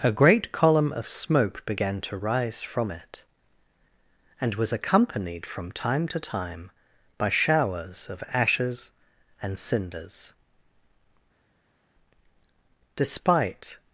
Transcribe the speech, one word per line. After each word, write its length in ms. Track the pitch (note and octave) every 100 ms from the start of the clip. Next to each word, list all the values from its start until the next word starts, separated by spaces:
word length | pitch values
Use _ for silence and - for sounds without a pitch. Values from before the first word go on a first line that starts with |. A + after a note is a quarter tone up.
A 80 | B2+
great 400 | G#2+ D3 A3+ -
column 400 | - D#3+ D#3 D3
of 140 | A#2 -
smoke 560 | - - D#3 G#2 - -
began 340 | G#2 G2 G2
to 160 | - G2
rise 480 | G#2+ B2+ A#2 -
from 260 | - - A2+
it, 320 | E2+ - - _ _ _ _ _ _ _ _ _ _ _ _
and 160 | A#2+ G2+
was 160 | A2+
accompanied 760 | A2+ - G3 A#3 - F2+ E2+ -
from 280 | - F2
time 340 | - A#2 C#3 E3
to 120 | E3
time 480 | - G2 F2 E2 F2 _ _ _ _ _
by 100 | G#2
showers 800 | - - D#3+ A2+ F2+ F2 F2+ -
of 140 | F#2 -
ashes 600 | B2+ A2+ - B2+ A#2+ - _ _ _ _ _
and 180 | G2 G2
cinders. 720 | - A#2 F2+ F2 E2+ - - _ _ _ _ _ _ _ _ _ _ _ _ _ _ _ _ _ _ _ _ _ _ _ _ _ _ -
Despite 800 | C#3+ - - E3+ G2+ - - - _